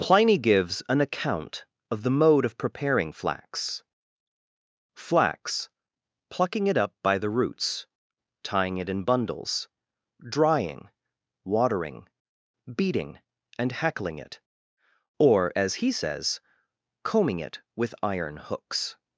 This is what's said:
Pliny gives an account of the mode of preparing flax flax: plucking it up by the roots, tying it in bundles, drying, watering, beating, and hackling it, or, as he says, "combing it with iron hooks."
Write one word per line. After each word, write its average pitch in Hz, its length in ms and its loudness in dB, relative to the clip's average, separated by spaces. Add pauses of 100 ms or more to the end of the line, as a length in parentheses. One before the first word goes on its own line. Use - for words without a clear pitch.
Pliny 208 380 6
gives 98 500 4
an 131 100 2
account 127 640 -4 (260)
of 107 100 -4
the 117 80 0
mode 147 340 6
of 120 140 -2
preparing 120 540 -2
flax - 720 -6 (1120)
flax: - 760 0 (600)
plucking 185 340 0
it 196 100 2
up 104 280 0
by 98 160 2
the 104 100 -2
roots, - 560 -4 (560)
tying 92 360 -2
it 90 120 -4
in 95 140 -4
bundles, 113 680 -2 (580)
drying, 131 640 0 (540)
watering, 92 640 0 (580)
beating, 123 540 -2 (400)
and 123 140 -2
hackling 101 440 -4
it, - 220 -16 (800)
or, 104 340 6
as 98 300 -2
he 254 80 2
says, - 480 -6 (640)
"combing 139 380 0
it - 180 -12 (160)
with 113 260 -2
iron 87 360 -4
hooks." - 640 -8 (180)